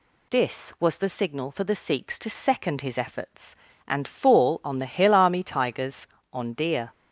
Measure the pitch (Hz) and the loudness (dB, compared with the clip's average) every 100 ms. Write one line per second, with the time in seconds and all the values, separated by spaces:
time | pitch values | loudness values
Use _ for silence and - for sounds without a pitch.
0 | _ _ _ 254 180 - - - 170 - | _ _ _ 0 0 -2 -8 -2 -2 0
1 | 196 - 180 143 131 - 185 208 - 135 | -6 -2 -4 -4 -8 -6 -4 -4 -2 -4
2 | - - 220 - - 262 185 143 139 123 | -4 -8 -4 -2 0 0 -2 -4 -4 -4
3 | 120 - - - - - _ _ - 143 | -6 -8 -12 -10 -12 -12 _ _ -6 -6
4 | 139 - 269 247 127 165 143 135 131 - | -6 2 6 6 6 0 -4 -6 -6 2
5 | 202 202 185 180 185 139 123 117 131 - | 6 6 6 2 -4 -2 -2 -2 -4 -4
6 | - _ _ 131 120 117 160 143 117 _ | -8 _ _ -8 -6 -4 -2 -2 -4 _
7 | _ | _